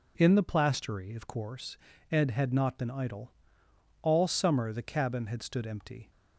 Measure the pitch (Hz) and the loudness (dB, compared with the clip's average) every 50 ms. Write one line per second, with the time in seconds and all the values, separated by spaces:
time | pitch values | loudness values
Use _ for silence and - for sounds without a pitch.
0 | _ _ _ - 170 170 190 208 190 - - 165 147 147 131 - - - 107 98 | _ _ _ 6 8 8 8 6 4 2 2 2 4 4 2 0 -4 -6 -8 -8
1 | 92 98 113 113 - - - 120 107 104 127 127 - - - _ - - - _ | -8 -10 -12 -12 -12 -8 -8 -6 -6 -6 -10 -12 -14 -16 -16 _ -20 -20 -20 _
2 | _ _ - 156 151 135 107 131 139 127 123 135 135 131 - - 127 117 131 135 | _ _ 0 2 2 2 0 -2 0 2 2 2 2 0 -2 -4 -6 -6 -4 -4
3 | 131 117 107 101 107 - _ _ _ _ _ _ _ _ _ _ _ _ _ _ | -6 -6 -6 -8 -12 -14 _ _ _ _ _ _ _ _ _ _ _ _ _ _
4 | - 160 156 165 180 175 - - - 175 151 127 113 113 107 120 - - - 156 | 0 2 2 4 2 0 0 0 2 2 2 2 0 -2 -6 -6 -8 -4 -2 -2
5 | 135 123 120 123 117 101 120 120 - - - 127 113 113 107 104 - - 113 110 | -2 -2 -2 -4 -4 -4 -6 -8 -8 -6 -6 -6 -6 -6 -8 -10 -10 -12 -16 -16
6 | 113 - _ _ _ _ _ | -16 -20 _ _ _ _ _